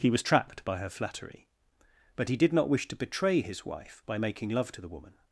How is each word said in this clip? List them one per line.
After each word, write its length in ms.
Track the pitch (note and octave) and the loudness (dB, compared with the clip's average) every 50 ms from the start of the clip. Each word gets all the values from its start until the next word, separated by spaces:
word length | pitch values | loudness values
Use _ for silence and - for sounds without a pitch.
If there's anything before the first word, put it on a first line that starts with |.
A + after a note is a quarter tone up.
He 80 | - B2 | 4 4
was 140 | A#2 A#2+ | 4 4
trapped 420 | - - D#3+ C3+ - - - - | 2 4 4 2 2 0 -14 -10
by 160 | - - F#2+ F2+ | -6 -6 -4 -4
her 100 | G2 F#2+ | -6 -8
flattery, 600 | - - A2+ - - - - - - - _ _ _ _ _ _ _ _ _ _ _ _ _ _ _ | -6 -6 -6 -6 -6 -10 -14 -14 -16 -18 _ _ _ _ _ _ _ _ _ _ _ _ _ _ _
but 140 | - B2 A#2 | -4 -2 -2
he 80 | B2+ | 4
did 160 | A2 D#3+ E3+ | 4 4 6
not 160 | E3 D#3+ C#3+ C#3+ | 6 4 4 4
wish 180 | C#3+ B2 - | 2 2 2
to 80 | - - | -4 -6
betray 460 | - C3+ - - - F#3+ F#3+ F#3 D#3 | -8 -6 -6 -4 0 0 2 2 2
his 240 | - G#2 F#2+ - - | 0 -2 -8 -10 -8
wife 360 | - D#2+ D2+ - - - - _ | -8 -10 -10 -10 -16 -20 -16 _
by 100 | - A2 | -6 -4
making 320 | G#2+ A2 G#2+ G#2 - A2+ G#2 | -2 -2 -2 -2 -4 -4 -2
love 220 | A2+ B2 B2 - - | 0 0 -2 -2 -6
to 60 | - | -14
the 80 | F2+ | -12
woman. 260 | E2+ E2+ D2+ - G2 _ _ _ _ | -12 -12 -12 -14 -18 _ _ _ _